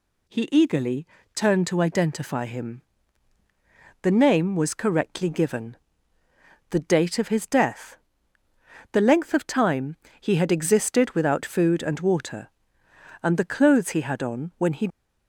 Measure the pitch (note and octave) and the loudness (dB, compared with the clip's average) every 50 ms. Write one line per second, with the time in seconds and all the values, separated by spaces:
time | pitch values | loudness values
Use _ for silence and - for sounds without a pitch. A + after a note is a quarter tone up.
0 | _ _ _ _ _ _ - A3+ A3+ - B3+ D4+ E4 - - C#3+ B2 B2 B2+ C#3 | _ _ _ _ _ _ -6 -6 -4 2 4 2 4 4 0 -2 -2 -2 -4 -6
1 | E3 _ _ _ _ _ _ - A3 G#3+ G3 F#3+ F3+ - F#3 F3 E3+ E3 - F#3 | -8 _ _ _ _ _ _ 0 2 2 4 2 2 0 0 0 0 0 2 0
2 | F3 D#3 D3 - D3 - - B2 A#2+ A#2 A#2+ B2 A#2+ A#2 A#2 B2+ _ _ _ _ | 0 0 -2 -6 -10 -6 -6 -6 -6 -6 -8 -8 -8 -10 -12 -14 _ _ _ _
3 | _ _ _ _ _ _ _ _ _ _ _ _ _ _ _ _ - - _ _ | _ _ _ _ _ _ _ _ _ _ _ _ _ _ _ _ -20 -20 _ _
4 | - F#3 F#3 A3 C#4 C#4+ G#3 D#3+ E3+ G3 G3 E3+ D#3 D3+ - - - A3 F3 D#3 | 0 2 4 6 6 6 4 4 2 0 0 0 -2 -2 -4 -4 -2 0 0 0
5 | - _ _ - F3+ F3 D3+ - D#3+ D3 - A#2 A2+ A#2 B2 _ _ _ _ _ | -2 _ _ -6 -6 -4 0 -2 -2 -2 -2 -8 -10 -10 -16 _ _ _ _ _
6 | _ _ _ _ _ _ _ _ _ _ _ _ _ _ - E3 - _ F3+ D#3 | _ _ _ _ _ _ _ _ _ _ _ _ _ _ -4 -4 0 _ 2 2
7 | E3 E3+ - - A3 - G#3+ A3 - _ - C4 G#3 B2 - - - - - _ | 2 0 -2 -6 -4 -2 -2 -4 -2 _ 0 2 2 0 -2 -10 -20 -20 -20 _
8 | _ _ _ _ _ _ _ _ _ _ _ _ _ _ - - - _ - G#3 | _ _ _ _ _ _ _ _ _ _ _ _ _ _ -20 -20 -20 _ 0 2
9 | G3+ A#3 D4 E4+ - - - D4+ - - - C4 A#3 F#3+ C#3+ C3 C3 C#3+ D#3+ _ | 4 4 4 2 2 -2 -4 -4 -4 -4 -2 0 0 0 0 -2 -4 -8 -10 _
10 | _ - _ _ - - G3+ D#3+ F#3 E3+ F3+ D#3+ D#3 D#3+ G#3+ G#3+ - - - B3 | _ -20 _ _ -2 0 0 0 2 0 0 -2 2 0 0 0 0 0 0 0
11 | B3+ - - E3 D#3 D3 C#3+ C#3+ - - - F#3+ F3 E3+ E3+ E3+ - D#3+ D3+ D3 | 0 2 0 -2 0 0 0 -2 -4 -6 -2 0 2 2 2 0 -2 -6 -6 -2
12 | E3+ F#3+ F#3 D3+ - - - G#2 A2 _ _ _ _ _ _ _ _ _ _ - | 0 0 0 0 -4 -8 -14 -14 -14 _ _ _ _ _ _ _ _ _ _ -20
13 | - - - - - E3+ E3+ E3 F#3 _ - - C#4 D4 C#4+ B3 F#3 - - E3 | -20 -20 -18 -6 -2 -2 0 0 -2 _ 0 2 4 6 6 4 2 0 -4 -4
14 | C3 C3+ C#3 - C3+ A#2+ A#2 A#2+ D3 F3 _ _ F3+ F3 D3+ - G#3+ F#3 _ _ | -4 -4 -6 -4 -4 -6 -6 -6 -8 -10 _ _ -2 -2 0 -2 -4 -6 _ _
15 | _ _ _ _ _ | _ _ _ _ _